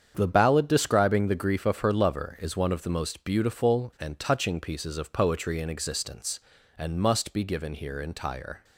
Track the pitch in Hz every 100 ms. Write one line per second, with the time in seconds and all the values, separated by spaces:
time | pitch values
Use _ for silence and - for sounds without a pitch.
0 | _ - 98 101 117 147 147 151 - 107
1 | 101 104 101 92 98 98 107 - 107 104
2 | 98 69 65 - 87 - 90 87 90 82
3 | 78 - - 104 113 - 120 120 123 _
4 | 76 73 - 135 - 85 - 76 82 78
5 | 76 - 92 82 - 82 80 76 - 73
6 | - 65 - - _ _ _ - 80 82
7 | 110 113 - 107 98 82 78 73 73 69
8 | 76 85 73 65 - - _